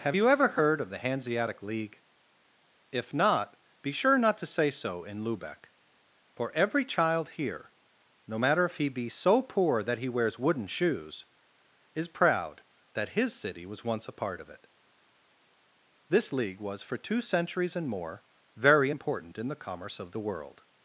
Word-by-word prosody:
Have 145 +6 +1
you 220 +6 +6
ever 275 -2 +6
heard 155 -1 +4
of 95 - -5
the 100 - -7
Hanseatic 120 -2 -2
League? 105 +1 -7 0.9
If - - -4
not, - - +3 0.3
be 140 - -3
sure 265 - +5
not 220 -4 +4
to 170 - -7
say 155 -2 +2
so 110 -11 -5
in 105 +1 -9
Lubeck, 115 -1 -7 0.7
for 120 +3 -5
every 210 - +3
child 165 - +1
here, - - -6 0.5
no 110 +1 -6
matter 150 +8 +4
if 175 +1 -4
he 145 -3 +1
be 125 -3 -6
so 195 - +4
poor 180 - +1
that 120 +1 -2
he 130 +1 -4
wears 120 -2 0
wooden 135 - 0
shoes, 80 - -2 0.7
is 160 +2 -3
proud 165 - +2 0.3
that 110 - -3
his 245 0 +2
city 85 +1 -5
was 105 +3 -11
once 115 -1 -3
a - - -11
part - - -5
of - - -16
it. - - -21 1.4
This - - +3
league 110 -7 -3
was 100 -1 -7
for - - -6
two 225 +3 -2
centuries 180 -3 -1
and 170 -5 -3
more 85 -4 -7 0.3
very 145 -1 +7
important 90 - -5
in 115 +3 -4
the 150 - -7
commerce 90 0 -8
of 90 - -11
the 110 0 -7
world. 105 - -8
135 Hz, 175 wpm, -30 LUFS, 110-175 Hz, 1.4 s, very